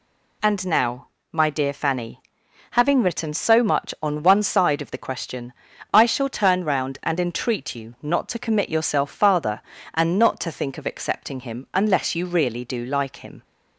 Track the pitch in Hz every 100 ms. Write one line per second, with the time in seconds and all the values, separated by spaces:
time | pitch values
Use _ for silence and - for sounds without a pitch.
0 | _ _ _ _ 208 202 185 151 123 123
1 | - _ _ 160 156 151 143 135 143 131
2 | 113 123 _ _ _ _ _ - 240 277
3 | 190 - 156 151 - 226 226 156 - -
4 | 151 147 160 202 202 202 175 143 139 -
5 | - 127 - 127 120 _ _ - - 208
6 | 233 - 269 - 196 185 165 139 131 135
7 | 165 165 175 - - 202 - 117 113 117
8 | 147 165 - - - 214 - 160 - 143
9 | 143 - 202 180 131 104 - - - -
10 | 165 185 226 - 175 - 143 135 131 -
11 | - - - 131 123 117 135 185 214 180
12 | - 165 180 175 131 113 123 123 123 143
13 | 139 - 113 110 _ _ _